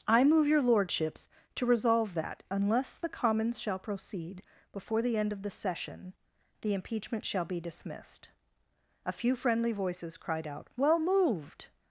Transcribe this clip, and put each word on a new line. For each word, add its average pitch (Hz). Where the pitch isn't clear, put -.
I 233
move 302
your 294
Lordships 196
to 247
resolve 226
that, 156
unless 202
the 330
Commons 220
shall 190
proceed 185
before 220
the 233
end 214
of 202
the 202
session, 175
the 208
impeachment 214
shall -
be 175
dismissed." -
A -
few 247
friendly 233
voices 180
cried 160
out 147
"Well 302
moved." 320